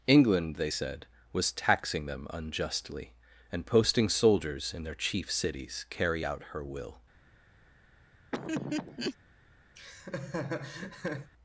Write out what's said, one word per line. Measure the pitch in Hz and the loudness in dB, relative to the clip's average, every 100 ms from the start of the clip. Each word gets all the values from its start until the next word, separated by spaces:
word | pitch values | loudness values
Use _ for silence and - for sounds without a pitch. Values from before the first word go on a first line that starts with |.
| - | 10
England, | 147 123 92 80 | 8 10 6 2
they | 76 78 | -2 -2
said, | - 67 69 - - - | -2 -4 -6 -14 -20 -4
was | 92 - | -2 -2
taxing | - - 101 - 82 73 | 0 2 2 2 -4 -4
them | 67 71 | -8 -8
unjustly | 85 78 73 78 - - 73 - - - - - | -8 -6 -4 -4 -4 -6 -10 -10 -18 -20 -20 -8
and | 87 | -8
posting | - 113 117 - 107 | 4 4 6 2 2
soldiers | - 113 98 80 69 - | 6 6 6 2 -6 -8
in | 85 | -8
their | 78 | -8
chief | 76 - 98 - | -4 -4 -4 -4
cities | - 85 69 65 - - | -2 -2 -4 -10 -10 -10
carry | - 87 82 | 0 0 0
out | 73 71 - | -2 -6 -8
her | 78 | -8
will. | 71 69 69 - _ - - - - - - - - - - _ - - - 320 - 302 - - - - - - - - _ - - - - 175 139 170 135 160 139 - 190 - 175 139 - _ | -8 -8 -10 -14 _ -20 -20 -20 -20 -20 -20 -20 -20 -20 -20 _ -10 -8 -4 -4 -2 -4 -4 -6 -6 -6 -20 -20 -20 -20 _ -20 -20 -16 -10 -8 -6 -6 -4 -6 -6 -10 -12 -8 -6 -6 -10 _